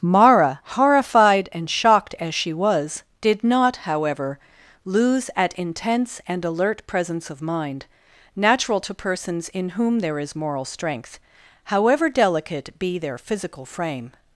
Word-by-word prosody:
Mara, 190 - +6
horrified 235 -7 +5
and 165 -1 -8
shocked 215 +3 +4
as 165 -1 -6
she 165 0 -1
was, 155 -4 -1 0.2
did 215 -1 +1
not, 250 0 +2
however, 145 -3 -3 0.4
lose 240 +6 +1
at 180 -2 +1
intense 230 +8 -3
and 180 0 -5
alert 180 +5 -2
presence 170 -3 -4
of 155 -3 -13
mind, 155 -4 -6 0.5
natural 215 0 +3
to 205 +1 -8
persons 180 -3 -5
in 185 -1 -6
whom 230 +5 0
there 155 -7 -3
is 145 +1 -7
moral 145 -4 -5
strength, - - -8 0.5
however 250 +11 +3
delicate 175 - -1
be 180 -2 -3
their 145 -8 -7
physical 180 - -8
frame. 135 -7 -7
180 Hz, 140 wpm, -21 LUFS, 155-220 Hz, 0.5 s, Mara